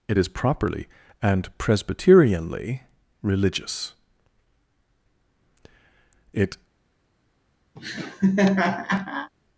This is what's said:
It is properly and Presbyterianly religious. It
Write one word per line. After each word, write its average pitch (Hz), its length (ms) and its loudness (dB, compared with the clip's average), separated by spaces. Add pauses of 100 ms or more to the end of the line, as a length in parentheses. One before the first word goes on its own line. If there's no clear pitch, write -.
It 98 120 2
is 90 100 2
properly - 600 -4 (320)
and 95 380 -2
Presbyterianly 110 1200 2 (400)
religious. - 720 -2 (2500)
It - 280 -2 (3000)